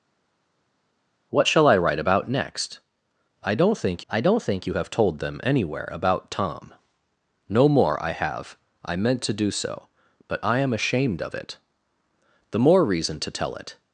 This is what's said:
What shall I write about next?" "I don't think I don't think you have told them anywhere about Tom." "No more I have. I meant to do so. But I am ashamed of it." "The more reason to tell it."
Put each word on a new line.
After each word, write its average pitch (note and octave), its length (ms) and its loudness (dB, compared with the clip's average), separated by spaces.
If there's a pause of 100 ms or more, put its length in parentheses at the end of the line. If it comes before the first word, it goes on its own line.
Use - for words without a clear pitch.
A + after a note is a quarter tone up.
(1300)
What B2+ 180 2
shall D3+ 220 4
I A2+ 80 8
write D#2 240 2
about F2+ 300 2
next?" - 500 -6 (640)
"I G2+ 120 -2
don't F#3 220 2
think F2+ 320 -4
I G#2+ 120 -2
don't G3 200 2
think G2 240 -4
you F2 100 -2
have E2+ 160 -2
told F2+ 280 2
them D2 240 -8
anywhere F#2+ 480 -2
about F2+ 400 -2
Tom." - 420 -6 (760)
"No A#2+ 200 6
more A2 320 4
I E2 120 -6
have. D2 440 -6 (280)
I E2+ 100 -4
meant A2+ 280 -2
to - 100 -4
do G#2 180 0
so. - 380 -10 (400)
But F#2 160 -4
I A#2 160 0
am C3+ 120 0
ashamed A#2+ 480 -2
of - 140 -8
it." - 240 -12 (920)
"The G#2 80 0
more E3 240 6
reason E2 340 -2
to - 140 -8
tell C2 240 -6
it." - 180 -16 (200)